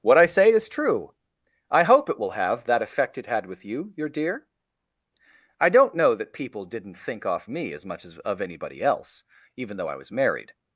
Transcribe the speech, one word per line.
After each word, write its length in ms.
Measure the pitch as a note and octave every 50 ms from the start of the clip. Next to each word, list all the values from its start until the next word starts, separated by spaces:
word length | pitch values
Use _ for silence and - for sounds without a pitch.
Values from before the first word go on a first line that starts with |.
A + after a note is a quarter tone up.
"What 160 | - G#2+ C3
I 80 | D#3+ F3
say 260 | E3+ - G3 F#3+ A3+
is 160 | A3+ A3 -
true. 460 | - - - D4+ C4 D3 G#2 D2+ - _ _ _ _ _ _ _ _ _ _ _ _
I 140 | - D#3+ F3
hope 260 | E3 B3 D4 - F3
it 100 | D3+ A2
will 120 | G#2+ F#2+
have 340 | G2 G#2+ F#2 F2+ A2+ A#2 -
that 160 | - A#2+ A#2
effect. 360 | A2 - - - C3+ - -
It 100 | B2+ -
had 180 | - A#2+ A2 F2+
with 180 | F#2 F#2 - -
you, 300 | G2+ A2 C#3 F#3 G#3+ F#3+
your 140 | D#3 D3+ D3
dear." 380 | D3 D3+ D#3 E3 G3+ C#4+ _ _ _ _ _ _ _ _ _ _ _ _ _ _ _ _ _ _ _ _ _ _ _ _
"I 100 | D#3 F3+
don't 260 | F3+ B3+ C#4 - -
know 200 | E3 D#3+ C3 A2+
that 180 | G2+ G#2+ - -
people 320 | - C#3 A#2 - G#2 F#2+
didn't 300 | F2 A#2 A2+ F#2+ G2+ F2
think 300 | - - - A#2+ G#2 -
off 220 | G2+ F2 E2 -
me 240 | - B2+ E3+ D#3 G2
as 140 | D2 - F#2
much 180 | F#2+ F2 - -
as 140 | F2 E2 -
of 220 | - - G2 F2+
anybody 400 | G2+ F2+ E2 - D#2 D2 C2+ C#2
else, 420 | G#2 C#3+ A2 - - - - - _ _ _ _ _ _ _
even 220 | - B2+ G2+ G#2
though 100 | F#2+ F2
I 80 | D#2 C#2
was 160 | C2+ C#2 -
married." 420 | - B2+ C3+ A2+ D#2 A#1+ G1+ - - _ _ _ _